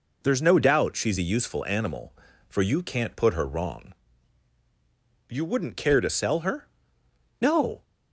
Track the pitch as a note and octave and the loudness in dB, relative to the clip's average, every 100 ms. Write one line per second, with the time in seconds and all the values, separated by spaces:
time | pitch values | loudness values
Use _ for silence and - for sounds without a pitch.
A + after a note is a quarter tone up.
0 | _ _ C3+ C3 E3 F3+ C3 D3 G#2 - | _ _ 0 2 4 6 6 4 0 -2
1 | A2+ F#2 E2+ A#2 - D2 C#2+ G#2 G#2+ B1+ | -4 -2 -2 -2 -2 -6 -4 -4 -4 -6
2 | G#1+ - - _ _ - F#2+ D#3 F3 B2 | -12 -20 -20 _ _ -2 0 0 -2 -4
3 | A#2 - A2+ E2 C#2 D#2 F2 A1 - - | -4 0 0 2 -4 -4 -6 -8 -18 -20
4 | _ _ _ _ _ _ _ _ _ _ | _ _ _ _ _ _ _ _ _ _
5 | _ _ _ B2 E3 A#3 D3+ - D3 C#3 | _ _ _ -6 -2 -4 -4 -2 2 2
6 | E2+ - G#2+ D#3+ E3 D4 _ _ _ _ | 2 -2 -2 -2 -2 -6 _ _ _ _
7 | _ _ _ _ C4 D#4+ C#3+ - _ _ | _ _ _ _ 2 2 0 -4 _ _
8 | _ | _